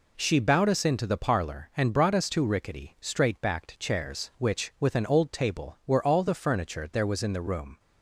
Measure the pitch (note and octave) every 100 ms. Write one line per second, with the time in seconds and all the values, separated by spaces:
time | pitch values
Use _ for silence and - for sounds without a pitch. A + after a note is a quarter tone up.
0 | _ - - D3 A2 D3 G#3 G3 D#3+ C3
1 | G#2 G2+ - A2+ D#2 - C#2+ - B2+ A2
2 | E3+ G3 - E3 A#2+ G2+ - C#2+ C#2+ _
3 | - - C3 G#2 G#2+ E2 - - - F#2+
4 | C#2 C#2 - _ A#2+ G2 - _ C#3 B2+
5 | G#2+ D3 D#3+ - A#2+ F2 C#2+ - - C3
6 | C#3+ E3 F#3 E3+ D3+ A2+ E2 - D#2 A#2
7 | G#2 G2+ A2 F#2 F2 F2 C#2 C2+ _ _